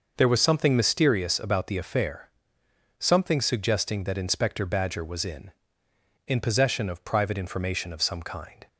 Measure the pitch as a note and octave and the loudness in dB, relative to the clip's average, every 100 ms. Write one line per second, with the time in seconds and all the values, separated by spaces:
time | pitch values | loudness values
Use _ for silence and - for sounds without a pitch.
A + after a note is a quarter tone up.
0 | _ - B2+ A#2+ - D#3 D3+ B2 A2 - | _ 2 4 6 4 4 4 4 2 4
1 | D3+ G#2 F2 - G2 G2 - F#2 - C3 | 4 4 0 -4 0 -2 0 -4 -2 -2
2 | E2+ C#2+ - _ _ _ _ _ _ _ | -2 -6 -20 _ _ _ _ _ _ _
3 | - F3+ - D3+ - A2+ G2 G#2+ - G#2 | 2 2 4 0 0 -2 0 0 -2 -4
4 | F#2+ F#2+ F2+ - A2+ - F#2 G2 F#2+ F#2 | -2 -4 -2 0 -2 -2 -2 0 -2 -4
5 | D#2+ F2 F#2+ C#2+ F#2+ _ _ _ _ _ | -6 -6 -6 -8 -16 _ _ _ _ _
6 | _ _ - B2+ A#2+ G#2 C3 - G2+ F2 | _ _ -2 0 0 2 2 2 -4 -6
7 | - G#2+ G#2 F#2+ F#2 F#2+ F#2 F#2 F2+ D#2+ | -2 0 0 -2 -4 -4 -2 -4 -6 -6
8 | - F2 - E2 - - - | -4 -4 -8 -10 -12 -20 -20